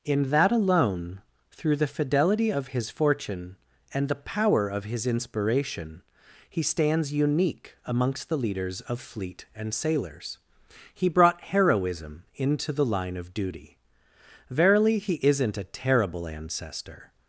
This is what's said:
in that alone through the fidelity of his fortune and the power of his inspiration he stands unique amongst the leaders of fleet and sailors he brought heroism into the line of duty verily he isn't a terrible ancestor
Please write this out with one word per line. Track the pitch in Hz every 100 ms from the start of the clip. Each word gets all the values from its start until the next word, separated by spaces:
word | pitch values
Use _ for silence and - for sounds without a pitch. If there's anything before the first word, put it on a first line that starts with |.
in | - 143 135
that | 147 190
alone | 233 190 180 117 90 85 95 _ _ _
through | - 160
the | 147 147
fidelity | - 139 139 165 208 226
of | 147 131
his | 127 110
fortune | - 151 143 - 92 90 95 _ _ _
and | 139 139
the |
power | 139 - 202 220 131 101
of | 101
his | 104 117
inspiration | 120 117 - 110 104 131 139 - 80 82 _ _ - - _
he | -
stands | 151 - 151 160 143
unique | 147 147 147 180 - - -
amongst | - 120 127 139 -
the | 156
leaders | 117 95 92 92
of | - 120
fleet | - 110 92 90 -
and | 110 110
sailors | - 160 160 85 73 - - _ _ _ - -
he | - 180
brought | 170 175 -
heroism | - 196 190 107 92 82 78 80 -
into | - 135 147 -
the | 143
line | 131 101 92
of | 90 87
duty | 98 95 - - _ _ _ _ _ - - _
verily | 127 180 208 220 220
he | - 165
isn't | 139 139 117 101
a |
terrible | 92 - 131 131 98 87 82
ancestor | 78 78 - 80 - - - - _